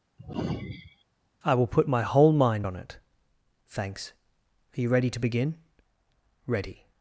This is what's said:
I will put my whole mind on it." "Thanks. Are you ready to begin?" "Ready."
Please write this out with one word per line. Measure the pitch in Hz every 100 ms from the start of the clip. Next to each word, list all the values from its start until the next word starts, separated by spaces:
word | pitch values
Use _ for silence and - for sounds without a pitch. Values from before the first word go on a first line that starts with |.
| _ _ - 1077 - 1077 1077 - - _ _ _ _ _
I | 160
will | 127 120
put | 156 151
my | 123
whole | 104 139 156
mind | 156 123 107
on | 101 92
it." | - - _ _ _ _ _ _ _
"Thanks. | - 98 101 - _ _ _ _ _ _
Are | -
you | 120
ready | 127 123
to | 120
begin?" | 120 117 139 160 _ _ _ _ _ _ _ _ -
"Ready." | 110 95 - _ _